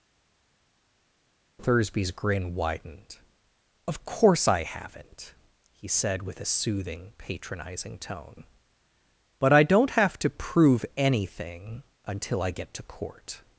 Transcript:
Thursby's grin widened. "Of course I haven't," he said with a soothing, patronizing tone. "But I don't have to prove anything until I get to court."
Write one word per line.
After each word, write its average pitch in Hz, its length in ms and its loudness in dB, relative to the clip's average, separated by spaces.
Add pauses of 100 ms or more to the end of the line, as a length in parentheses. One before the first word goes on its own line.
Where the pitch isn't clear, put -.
(1600)
Thursby's 110 480 2
grin 95 440 -2
widened. 80 640 -6 (680)
"Of - 180 -6
course - 440 4
I 90 160 2
haven't," - 720 -16 (400)
he - 140 -16
said 95 340 -2
with 92 180 -10
a - 40 -8
soothing, 92 720 -4
patronizing 90 800 -10
tone. - 460 -12 (960)
"But 135 140 4
I 147 100 10
don't 202 280 4
have - 300 2
to 143 100 0
prove 139 540 4 (120)
anything 110 840 -2 (240)
until 101 360 -4
I 92 80 0
get 90 240 -10
to - 80 -12
court." - 600 -12 (160)